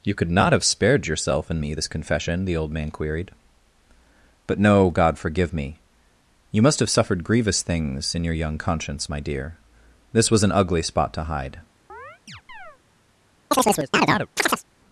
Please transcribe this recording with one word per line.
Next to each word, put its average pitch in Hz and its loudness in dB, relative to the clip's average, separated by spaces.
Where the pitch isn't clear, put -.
"You 101 -2
could 85 -2
not 92 4
have 107 2
spared 107 2
yourself 78 -2
and 80 -2
me 76 -4
this 78 -6
confession?" 82 -4
the 87 -2
old 78 -2
man 78 -6
queried. 78 -6
"But - -2
no, 101 6
God 82 2
forgive 85 -2
me! 73 -6
You 107 2
must 147 4
have 113 2
suffered 95 0
grievous 107 0
things 76 -4
in 85 -4
your 82 -2
young 78 -4
conscience, 78 -4
my 76 -6
dear; 73 -6
this 113 4
was 110 4
an 101 4
ugly 90 2
spot 76 -2
to 78 -6
hide. 76 -8